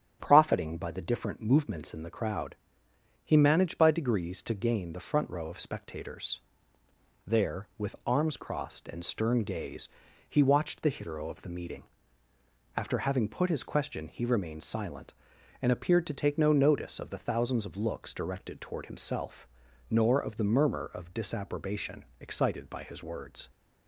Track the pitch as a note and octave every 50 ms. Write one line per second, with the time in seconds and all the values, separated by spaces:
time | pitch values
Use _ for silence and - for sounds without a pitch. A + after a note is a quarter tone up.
0 | _ _ _ _ - - C#3+ D3+ D3+ - - F#2 E2 D#2 E2 E2+ F2 E2+ E2 F#2
1 | E2+ - A#2+ - - G#2 - - A2 G#2+ B2+ D#3 C#3+ - F#2 D#2 - - - D#2+
2 | D#2+ E2+ - - A2+ G#2+ G#2 F2 D2 C#2 - _ _ _ _ _ _ _ _ _
3 | _ _ _ _ _ - D#3 D3+ C#3+ D3 D3+ E3+ F#3+ E3 - - D#3+ D#3+ D3+ E3+
4 | C#3+ B2+ A2+ F#2+ E2+ E2+ F2+ - - - A2+ G2 G#2+ A#2 A#2+ G#2 F2+ E2+ E2 F2+
5 | - - - D3+ D3 - F2 F2 D#2+ D#2+ E2+ - - - A2 G#2 _ - - D#2+
6 | D#2+ D#2 - - - - - - _ _ _ _ _ _ _ _ _ _ _ _
7 | _ _ _ _ _ - G#2+ A2+ G2 D#2+ D2+ F#2 G#2 _ _ - G#2 G2+ - -
8 | _ A#2+ B2 C#3+ D#3+ D#3 D3 - - - F2 D2+ C#2 - - - _ - - E2+
9 | E2 - - - A2 A2+ B2 A#2+ G#2 F#2+ F#2+ E2 D#2 C#2 C#2 C2+ - - _ -
10 | - - - _ _ _ - D3+ C#3+ C3 C#3 D3 D3+ - - - - D3+ - -
11 | G#2 E2+ D#2+ D#2 D2+ D#2+ - - - F2 F2 F2+ F2 E2 D2 C2+ - _ _ _
12 | _ _ _ _ _ _ _ _ _ _ _ _ _ _ _ - G#2+ - - A2
13 | - C#3 C3+ C3 A2 G#2 - - F3+ F3+ F3 C3 - - - D3 C#3 - - -
14 | D#2 D#2+ - - A#2+ A#2+ B2 G#2 F2 D#2+ D#2 D#2 - - - A2+ G#2 E2+ C#2+ C#2
15 | - - _ _ _ _ _ - - - - - - B2 B2+ - - - F3 F3
16 | E3 - C#3 - - D3 C#3+ - D3+ D3+ D3+ C#3+ C#3 D3 D3 - - - - -
17 | - - G2 F#2+ - - A2 A#2 A#2+ A#2+ C3 A#2 G#2 F#2+ E2 G2 G#2+ A2+ D#2 -
18 | - - - - E2 F2 F#2 F#2 - - E2+ - - - - D#2+ - - - -
19 | - - B2+ G#2 C#2+ - - - - - - - - - - - - - A2 A2+
20 | A2 A2+ B2+ - - A#2 G#2+ - G#2+ G2+ A2 C3+ D3+ C3+ F2 C#2+ C#2+ - - F#2
21 | E2+ E2+ - A2+ G#2 - - G#2+ G2 - F#2 E2 - F#2+ G#2 G2+ - - - -
22 | - - - _ - - - - C#3 A2+ D#2+ D2 C#2+ - - C#2+ D2 - - -
23 | E2 D#2+ E2+ D#2 C#2 C2+ - - - - _ _ _ _ _ _ _